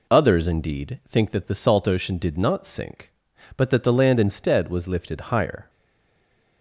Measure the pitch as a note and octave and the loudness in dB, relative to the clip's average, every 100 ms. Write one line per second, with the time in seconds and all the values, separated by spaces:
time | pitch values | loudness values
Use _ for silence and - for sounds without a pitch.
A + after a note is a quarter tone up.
0 | _ B2+ C#3 F2 E2 D#2+ D#2 C#2+ C#2 - | _ 4 6 4 2 -2 -4 -6 -8 -12
1 | _ A#2+ G#2+ G2+ - G2+ - G#2 G2+ F#2 | _ -2 0 -4 -6 -2 2 2 2 -2
2 | - F2+ F2 D2+ A2+ G3 - - G#2 - | -4 -4 -4 -2 -2 -2 -8 -12 -12 -14
3 | - _ _ _ - - C3 B2 B2 A#2+ | -20 _ _ _ -20 -4 0 2 2 4
4 | C3 B2 G2+ - - B2 D#2+ F2 F2 F2 | 4 4 2 0 0 0 0 -6 -4 -6
5 | - D#2 - A#2 F2 - - _ _ _ | -6 -12 -4 -4 -4 -8 -20 _ _ _
6 | _ _ _ _ _ _ | _ _ _ _ _ _